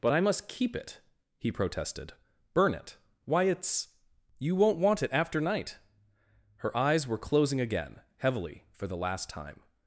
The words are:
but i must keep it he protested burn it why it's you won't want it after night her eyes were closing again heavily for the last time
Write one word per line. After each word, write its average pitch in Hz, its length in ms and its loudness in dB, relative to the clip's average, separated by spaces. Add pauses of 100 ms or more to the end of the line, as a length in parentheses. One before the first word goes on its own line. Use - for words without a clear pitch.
but 120 120 4
i 156 80 4
must 196 280 2
keep - 280 -2
it - 260 -10 (360)
he 117 140 -2
protested 80 640 -4 (400)
burn 175 200 4
it - 240 -12 (280)
why 170 180 2
it's - 540 -2 (400)
you 165 180 -2
won't 202 220 4
want 202 240 2
it 139 100 -2
after 156 280 0
night 170 380 -4 (800)
her - 180 -4
eyes 139 320 2
were 113 100 0
closing 143 420 2
again 92 420 -2 (160)
heavily 120 540 -4
for - 160 -8
the 90 100 -4
last 90 320 -4
time - 340 -12 (220)